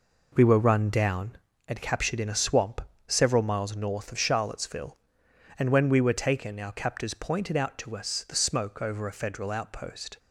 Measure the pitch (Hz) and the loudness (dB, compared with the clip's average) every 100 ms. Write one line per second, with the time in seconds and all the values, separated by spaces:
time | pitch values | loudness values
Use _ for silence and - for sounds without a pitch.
0 | _ _ _ - 120 110 117 107 107 107 | _ _ _ 6 8 8 6 4 2 2
1 | 104 92 104 - _ _ - 110 - 120 | 2 0 -6 -12 _ _ -10 -8 -4 -2
2 | - 113 107 104 - 131 101 - - _ | -2 -2 -4 -2 2 2 2 -6 -12 _
3 | - - 131 120 107 104 101 107 104 101 | -6 2 4 4 2 -2 -2 -4 -4 -4
4 | - 117 - 120 107 - - - 71 - | -8 -6 0 0 -2 -6 -8 -8 -10 -14
5 | _ _ _ _ - - 131 139 139 131 | _ _ _ _ -20 -4 2 4 6 4
6 | 123 120 - 135 107 104 101 - - - | 4 2 0 -2 -4 -10 -10 -6 -6 -4
7 | 113 - - 175 190 151 135 - - 101 | -8 -8 -4 -4 -2 -2 -4 -8 -12 -10
8 | - - - - - 139 101 - 110 104 | -6 -8 -6 -2 0 -2 -4 -6 -6 -4
9 | 104 - 107 - 101 107 104 - - - | -6 -4 -6 -6 -6 -6 -8 -10 -12 -12
10 | - - _ | -14 -16 _